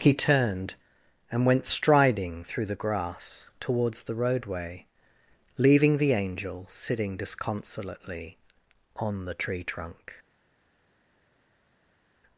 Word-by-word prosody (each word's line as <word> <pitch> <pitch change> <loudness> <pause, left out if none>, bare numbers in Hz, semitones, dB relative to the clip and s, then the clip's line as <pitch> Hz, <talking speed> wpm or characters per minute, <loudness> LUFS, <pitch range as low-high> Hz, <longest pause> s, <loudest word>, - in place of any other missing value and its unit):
He 145 -2 +7
turned, 120 -11 +3 0.6
and 120 +1 +1
went 130 +1 +4
striding 110 - +4
through 110 +6 -4
the 105 0 -5
grass 100 -4 -5
towards 120 -2 -1
the 115 - -7
roadway, 100 -8 -3 0.7
leaving 145 +3 +7
the 145 -2 +4
Angel 95 -3 -4
sitting 105 -6 -2
disconsolately 95 -5 -6 0.6
on 100 -4 -5
the 90 - -7
tree 90 -2 -4
trunk. 85 -1 -9
105 Hz, 95 wpm, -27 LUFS, 90-125 Hz, 0.7 s, He